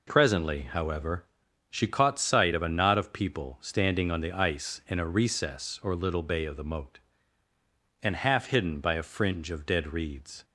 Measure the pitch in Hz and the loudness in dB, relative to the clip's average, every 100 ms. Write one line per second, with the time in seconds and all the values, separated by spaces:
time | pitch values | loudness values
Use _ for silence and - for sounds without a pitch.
0 | - 147 139 95 78 73 67 87 80 78 | 4 6 6 4 0 -4 -4 -4 -2 -4
1 | 80 87 _ _ _ _ _ - 113 - | -4 -6 _ _ _ _ _ -2 -2 4
2 | 139 - - 123 90 82 82 82 95 104 | 2 2 2 4 4 2 0 4 4 4
3 | - - 95 80 67 67 - - 95 92 | 0 -4 -4 -4 -10 -12 -6 0 2 2
4 | 87 82 82 90 92 73 - - - 90 | 0 0 -4 0 0 0 -8 -12 -4 -4
5 | 82 92 117 - 76 67 - - 101 87 | 0 2 2 0 -6 -6 -12 -8 -4 -2
6 | 92 87 80 82 78 73 76 80 71 - | 0 -2 -2 -2 -2 -6 -6 -6 -8 -18
7 | _ _ _ _ _ _ _ _ _ _ | _ _ _ _ _ _ _ _ _ _
8 | 107 87 135 131 - 131 87 76 85 82 | -4 0 2 2 4 2 2 0 0 0
9 | 82 - 101 87 78 78 76 90 73 82 | -4 0 0 0 -6 -8 0 0 0 -4
10 | 78 69 - - - | -4 -8 -14 -18 -18